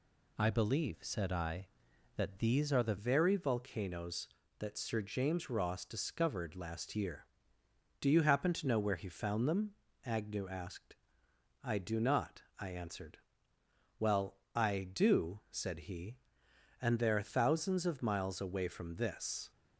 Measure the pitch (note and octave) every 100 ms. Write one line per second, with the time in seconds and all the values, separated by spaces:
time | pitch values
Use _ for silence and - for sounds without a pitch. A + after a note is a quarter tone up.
0 | _ _ _ - A2 G#2+ G#2+ C#3+ C#3 D#2+
1 | - - F#2 F2+ E2 E2+ G2 _ _ _
2 | _ - F#2+ G2 A2+ C3 D3 C3+ A2+ G2+
3 | A2+ C#3 F3 G3 D3 B2 - A#2 G2 F2
4 | E2+ F2 - _ _ _ G#2+ - - A2+
5 | G2+ - C#3 E3+ - A#2 F2+ F2+ - A2
6 | - - E3 G#2 E2 F2+ E2+ E2 - G#2+
7 | F#2+ - - _ _ _ _ _ _ _
8 | C#3 D#3+ D3+ C#3+ F3+ E3 C#3 A2+ G#2 F#2
9 | F#2 - G#2+ G#2+ B2+ F#3 G#3+ G3+ _ _
10 | B2+ A2+ G#2 G#2 F#2+ F#2 F2+ - _ -
11 | _ _ _ _ _ _ C3 G#2+ F#2+ A2
12 | A#2+ C#3 D#2 - - - G2 F2+ E2+ -
13 | D#2 - _ _ _ _ _ _ _ _
14 | A2 G2+ G2 - _ A#2 A2 G2 F#2 F#2
15 | A3 C#3+ E2 G#2+ _ - G2 E2 D#2 F2
16 | F#2 B2+ _ _ _ _ _ _ A#2+ A#2
17 | A#2 G#2+ G2 C3+ A#2+ D#3+ - F#3 E3+ C#3+
18 | A#2 G2+ F#2+ F#2 F#2+ F#2+ F2+ - E2+ E2+
19 | A2+ - - - - _ _